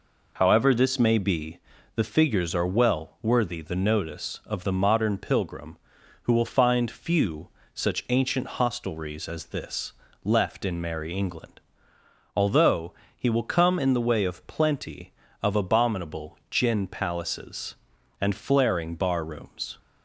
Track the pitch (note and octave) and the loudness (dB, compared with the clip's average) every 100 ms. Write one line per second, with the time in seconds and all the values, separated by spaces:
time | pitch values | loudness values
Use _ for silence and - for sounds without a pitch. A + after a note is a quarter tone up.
0 | _ _ _ - F#2 A2 C3+ A#2 B2+ - | _ _ _ 2 4 6 4 4 2 2
1 | A2+ A2+ G2 E2 D#2 - _ - _ - | 2 4 2 -2 -4 -12 _ -20 _ -4
2 | G#2+ - D#3 G#2 E2 F2+ F2+ G2+ A#2+ D#2+ | 0 2 2 2 0 0 0 2 2 2
3 | D#2+ _ G#2+ A#2+ F#2+ E2+ D#2 F2+ G2 A2 | -6 _ 0 2 0 -6 -4 0 2 0
4 | E2 D2+ - - - G2+ G2+ F#2 G2 A2 | -2 -8 -10 -12 -6 -4 -2 0 2 2
5 | A2 G2 - B2+ F2+ C#2+ D2+ D#2+ _ _ | 0 -2 0 0 0 -8 -14 -18 _ _
6 | - _ - A#2 A#2 - B2 B2 A#2+ - | -20 _ 0 2 2 4 4 2 -2 -6
7 | - F3 G2+ D2+ F2 _ _ - G#2 - | -2 0 0 -4 -12 _ _ -2 -2 -2
8 | - B2 C3 C3+ - - A#2+ - G2 D#2+ | -2 -2 0 -4 -6 -2 -2 -2 -8 -6
9 | D#2 D2+ - E2+ - F2 D2+ - - _ | -8 -8 -8 -8 -6 -8 -6 -10 -10 _
10 | _ _ G2+ A2+ F#2 - F#2+ E2+ E2+ E2 | _ _ 0 2 0 -4 -4 -2 -4 -4
11 | D#2+ F#2 F#2+ D#2+ - - _ _ _ _ | -4 -2 -2 -4 -16 -20 _ _ _ _
12 | _ _ _ - G2+ B2+ E3 F2+ E2+ - | _ _ _ 0 2 4 4 2 -4 -14
13 | - _ B2 A2+ A2+ - F3+ F3+ C3+ B2 | -20 _ 0 0 0 2 4 4 2 2
14 | A#2+ A2+ F#2 F2 - - D#3 C#3+ - - | 2 2 0 -4 -14 -2 0 0 -6 -12
15 | F#2 _ _ _ G#2 G#2 F#2 A2+ A#2+ G2 | -16 _ _ _ 0 0 2 2 2 0
16 | E2 D#2 D2+ _ _ - B2 G#2+ F#2+ - | -6 -8 -10 _ _ -2 0 0 -2 -4
17 | F#2 F2 E2+ - - - - - _ _ | -4 -2 -6 -8 -10 -12 -14 -14 _ _
18 | _ _ G2+ G#2 - C#3 B2 F2+ E2 E2 | _ _ -2 -2 2 2 4 2 -2 -2
19 | F#2 F2 D#2+ D2+ - - - - _ _ | 0 0 -4 -8 -14 -12 -12 -12 _ _